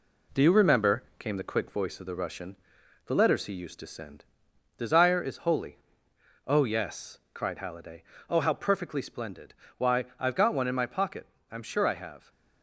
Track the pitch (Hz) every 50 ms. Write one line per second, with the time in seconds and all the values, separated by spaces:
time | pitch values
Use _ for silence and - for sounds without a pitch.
0 | _ _ _ _ _ _ - 135 139 160 185 214 202 165 135 117 101 101 104 -
1 | - _ _ _ - 113 101 95 92 - - 117 98 - - 104 98 87 - -
2 | 92 92 90 85 90 82 - - 90 92 107 _ _ _ _ _ _ _ _ _
3 | _ - 127 165 220 214 151 - - - 98 90 87 80 - - - - - -
4 | 78 76 73 76 - _ _ _ _ _ _ _ _ _ _ _ 120 107 151 165
5 | 175 180 180 180 - 135 - - - 170 165 123 85 73 - _ _ _ _ _
6 | _ _ _ _ _ _ _ _ _ - 143 151 139 113 107 113 101 82 - -
7 | - - - _ _ _ _ - 113 98 90 - 98 90 82 85 80 82 82 80
8 | _ - - - - - 175 165 143 160 147 - - - 196 - 180 - - 143
9 | - - _ 127 117 107 92 80 73 - - _ - - _ _ 127 123 123 127
10 | 123 - - _ 127 127 127 - 196 233 185 139 127 127 127 131 123 117 - -
11 | 196 185 - 180 - _ _ _ _ _ 110 117 113 - - 208 202 127 95 85
12 | 92 82 73 71 - - _ _ _ _ _ _